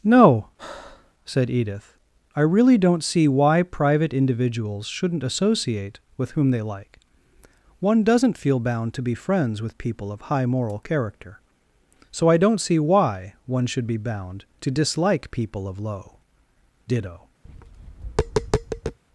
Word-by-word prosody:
"No," 210 - +8 0.8
said 125 -2 -1
Edith; 105 -4 -4 0.4
"I - - 0
really 230 +12 +6
don't 175 -5 +3
see 160 +1 +3
why 145 +5 +5
private 150 -3 +1
individuals 120 -5 -1
shouldn't 175 -2 -3
associate 130 - -1 0.2
with 130 - -5
whom 140 -4 +2
they 120 -3 0
like. 105 -2 -11 0.8
One 210 +3 +3
doesn't 240 -2 +4
feel 140 -3 0
bound 115 -1 -3
to 130 - -7
be 120 -1 -2
friends 125 - -2
with 110 -2 -9
people 105 -4 -7
of 105 - -13
high 135 -3 -1
moral 120 -4 -2
character, 120 -6 -6 0.7
so 165 - +2
I 165 - +7
don't 205 +2 +3
see 170 -3 +1
why 150 - +2
one 125 0 -1
should 125 -1 -3
be 115 -1 -3
bound 100 -4 -9 0.2
to 140 - -3
dislike 155 +5 0
people 105 -5 -7
of 95 0 -11
low 105 -2 -10 0.7
ditto." 100 -9 -5
130 Hz, 140 wpm, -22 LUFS, 110-165 Hz, 0.8 s, No